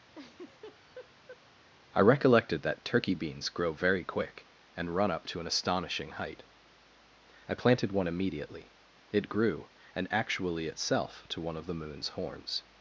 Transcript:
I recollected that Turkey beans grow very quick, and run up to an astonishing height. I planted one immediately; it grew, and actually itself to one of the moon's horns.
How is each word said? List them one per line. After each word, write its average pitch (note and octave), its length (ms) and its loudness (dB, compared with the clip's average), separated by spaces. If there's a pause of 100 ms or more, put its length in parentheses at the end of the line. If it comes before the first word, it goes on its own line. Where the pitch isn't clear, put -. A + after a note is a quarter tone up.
(1900)
I F#2+ 60 6
recollected A#2 640 6
that - 220 -4
Turkey - 280 2
beans D2+ 360 -4
grow E2+ 240 -2
very F2+ 300 2
quick, - 440 -6 (280)
and E2+ 200 -4
run G2 160 4
up E2 160 -4
to - 120 -8
an E2 80 -6
astonishing F2 680 -2
height. D2+ 300 -8 (1040)
I - 60 -2
planted A#2 400 4
one F#2+ 160 2
immediately; E2 640 -4 (400)
it G#2 160 0
grew, G2+ 400 0 (260)
and F#2 160 -2
actually F2 580 -2
itself - 600 -2
to - 140 -8
one D#2+ 160 -4
of D#2+ 80 -10
the F2 100 -4
moon's D2+ 340 -8
horns. D2+ 540 -8 (160)